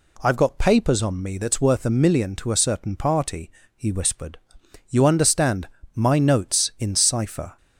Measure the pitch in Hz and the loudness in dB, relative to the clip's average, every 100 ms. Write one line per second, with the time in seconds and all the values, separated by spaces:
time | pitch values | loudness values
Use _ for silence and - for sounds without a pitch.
0 | _ - 123 127 139 - 185 226 196 113 | _ -4 -2 2 0 2 2 4 2 0
1 | 107 90 95 95 113 - 135 123 120 117 | -2 -4 -6 -6 -4 0 0 0 0 2
2 | 165 156 95 95 120 104 - 101 104 95 | 2 2 -2 -6 -4 -2 -2 -2 -6 -4
3 | 143 156 - 82 80 _ _ _ 110 95 | -2 -2 -4 -10 -14 _ _ _ -6 -2
4 | 87 - 82 - _ - _ - _ 120 | -4 -6 -14 -16 _ -20 _ -20 _ 2
5 | 139 160 156 - 143 98 90 _ - - | 4 4 2 2 0 -2 -8 _ -14 -2
6 | 120 147 143 131 90 - - - 107 95 | 2 4 4 2 0 -4 -4 -4 -4 0
7 | - 120 107 - 87 _ _ | 0 -2 -6 -10 -14 _ _